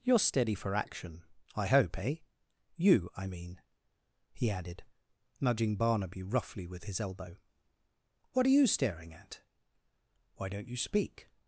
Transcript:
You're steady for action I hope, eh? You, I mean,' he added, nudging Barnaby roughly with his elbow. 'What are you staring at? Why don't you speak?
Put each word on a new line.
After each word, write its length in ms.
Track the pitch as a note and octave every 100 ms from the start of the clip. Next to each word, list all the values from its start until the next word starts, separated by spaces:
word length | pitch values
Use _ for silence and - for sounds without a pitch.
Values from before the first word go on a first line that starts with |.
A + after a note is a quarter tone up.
You're 160 | - B3
steady 360 | - C#3 A#2+
for 180 | G#2 G2
action 520 | G2 - - F2 E2 - - _
I 120 | - G2+
hope, 320 | C#3 F2+ -
eh? 200 | G#2 D#3+ - _ _ _ _
You, 340 | - F#3+ B2 F2 -
I 100 | F#2+
mean,' 340 | F2+ F2 F2 _ _ _ _ _ _ _
he 180 | - A#2
added, 320 | F#2+ F2 F2 - _ _ _ _ _
nudging 360 | C3 A2+ A2 G#2
Barnaby 460 | A#2 A2 F#2+ F#2
roughly 440 | F#2 A#2+ - - F2
with 180 | F2+
his 160 | - F2+
elbow. 360 | G2+ F#2 F2+ F2 _ _ _ _ _ _ _ _ _
'What 120 | B3+
are 60 | B3+
you 160 | C#4 C#4
staring 460 | - A#2 D#2+ E2
at? 280 | D#2+ - - _ _ _ _ _ _ _ _ _
Why 140 | - F#2+
don't 200 | G2+ G#2
you 80 | B2
speak? 500 | - G#3 - - - _